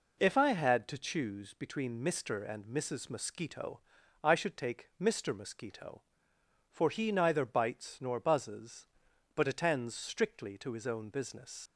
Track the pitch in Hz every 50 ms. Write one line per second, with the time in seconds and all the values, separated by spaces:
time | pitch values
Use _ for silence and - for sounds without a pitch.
0 | _ _ _ _ 196 190 - 269 285 294 233 170 151 127 123 120 104 - 147 135
1 | - - - 170 131 107 98 101 101 95 - _ 139 - - 151 135 123 117 117
2 | 127 170 175 - - - 117 101 104 113 110 107 101 107 120 151 - - 151 123
3 | - - 127 104 - - _ - 170 - - - - - - - _ _ _ _
4 | _ _ _ _ - 151 165 165 - - - - - 123 117 - - _ _ _
5 | 175 220 220 - - 160 117 98 101 - - - - 101 - - - - - -
6 | _ _ _ _ _ _ _ _ _ _ _ _ _ _ _ - 165 147 - -
7 | 220 220 208 190 170 165 156 151 135 110 - 127 113 117 - _ - - - -
8 | 131 127 123 117 - 160 156 139 - 117 104 107 110 117 - - - _ _ _
9 | _ _ _ _ _ _ _ - 151 139 131 - 170 170 156 131 120 117 - -
10 | - - - - 233 - _ - 123 101 98 98 - 135 113 113 110 127 117 113
11 | 107 107 - 135 127 - - - 123 - - - - - _